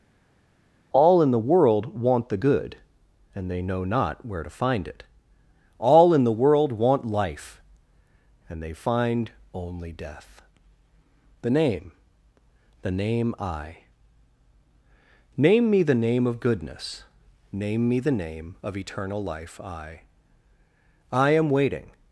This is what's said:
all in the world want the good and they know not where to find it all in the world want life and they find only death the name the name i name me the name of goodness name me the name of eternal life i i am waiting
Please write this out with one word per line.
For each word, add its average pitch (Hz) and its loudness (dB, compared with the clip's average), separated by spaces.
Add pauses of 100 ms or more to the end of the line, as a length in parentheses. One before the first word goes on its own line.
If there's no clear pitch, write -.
(920)
all 165 6
in 143 4
the 120 2
world 120 2
want 120 0
the 104 -4
good 123 -2 (560)
and 92 -8
they 90 -4
know 92 -4
not 95 -4
where 95 -8
to 76 -12
find 123 -4
it - -18 (760)
all 165 6
in 143 4
the 117 2
world 143 2
want 123 0
life 104 -6 (880)
and 82 -12
they 80 -10
find 117 -2 (240)
only 87 -10
death 80 -16 (1000)
the 120 -2
name 120 0 (920)
the 95 -4
name 113 -2
i 82 -10 (1600)
name 214 4
me 196 4
the 147 2
name 120 2
of 120 -4
goodness - -4 (480)
name 107 -2
me 123 0
the 143 -2
name 82 -8
of 101 -8
eternal 101 -8
life 82 -10
i 80 -14 (1120)
i 135 2
am 156 2
waiting 127 -2 (140)